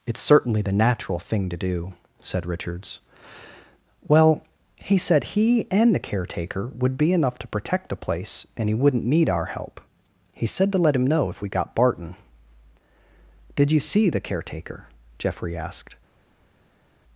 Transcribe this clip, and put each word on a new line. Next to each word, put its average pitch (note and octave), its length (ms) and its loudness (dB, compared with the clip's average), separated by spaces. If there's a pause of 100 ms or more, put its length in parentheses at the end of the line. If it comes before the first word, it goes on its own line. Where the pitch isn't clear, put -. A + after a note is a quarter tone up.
It's A2+ 120 -2
certainly A#2 440 0
the F#2+ 100 -2
natural G#2 460 0
thing G2 300 -4
to F2 80 -6
do," F2+ 360 -4 (260)
said F2 280 -4
Richards." F2 540 -8 (1040)
Well, D#3+ 360 4 (340)
he - 200 0
said - 380 2
he A3+ 340 2
and A3 240 4
the B2 140 -2
caretaker F#2+ 640 -4
would B2+ 260 -2
be D#3 160 2
enough D3+ 280 2
to - 80 -12
protect - 400 -4
the - 80 -4
place - 500 -4 (100)
and A2 120 0
he G#2+ 60 0
wouldn't B2+ 300 2
need D3 240 4
our E2+ 180 0
help. - 340 -10 (560)
He - 100 -2
said G3 240 0
to G3 80 0
let D#3+ 160 4
him B2+ 120 2
know C#3 240 2
if - 120 -8
we G2+ 80 -4
got F#2 260 -2
Barton."" G2+ 420 2 (1400)
Did C#3+ 160 4
you D#3 80 4
see G#3+ 300 2
the G#2 100 0
caretaker?" - 680 -8 (300)
Jeffrey E2+ 380 -2
asked. - 400 -8 (1200)